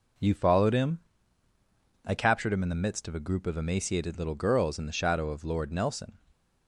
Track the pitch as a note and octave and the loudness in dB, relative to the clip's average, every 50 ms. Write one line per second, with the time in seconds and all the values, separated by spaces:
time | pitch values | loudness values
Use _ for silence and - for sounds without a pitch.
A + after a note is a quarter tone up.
0 | _ _ _ _ G2 G2+ G2 - - F2+ F2+ F#2+ G#2 A2 A2+ B2 C3 D3 E3 E3 | _ _ _ _ 0 0 2 4 4 6 6 6 6 4 2 2 0 0 -2 -4
1 | _ _ _ _ _ _ _ _ _ _ _ _ _ _ _ _ _ _ _ _ | _ _ _ _ _ _ _ _ _ _ _ _ _ _ _ _ _ _ _ _
2 | _ - G2 - - A2+ A2+ - - A2 G2+ F#2+ F#2 F2 E2+ E2+ F#2 G#2+ - - | _ -4 -2 2 4 4 4 4 2 0 0 0 0 0 0 0 -2 -2 -2 -4
3 | - - D#2+ D#2+ D2+ E2+ F#2 F#2 - F2+ D#2+ E2 D#2+ E2 F2+ F#2+ - - F#2 F2 | -10 -8 -8 -6 -2 -2 -2 -2 -2 -2 -4 -2 -2 0 -2 -2 -2 0 -2 -2
4 | D#2+ F2 D#2 F2 E2+ D#2+ D#2 D2 - G2+ B2+ B2+ F#2+ D#2 D2 - D#2 D2+ D2+ - | -2 -4 -4 -4 -4 -4 -4 -2 0 2 2 2 2 0 -2 -4 -6 -6 -4 -2
5 | F2 F2 E2+ E2 D#2 D2+ D2+ D2 D#2+ D#2+ E2 E2 D#2 D2 D#2+ F2 G#2+ C#3+ - - | 0 0 0 0 0 -4 -4 -6 -4 -4 -2 -2 -2 -2 -2 -2 -2 -2 -4 -6
6 | - - - - _ _ _ _ _ _ _ _ _ | -12 -14 -16 -20 _ _ _ _ _ _ _ _ _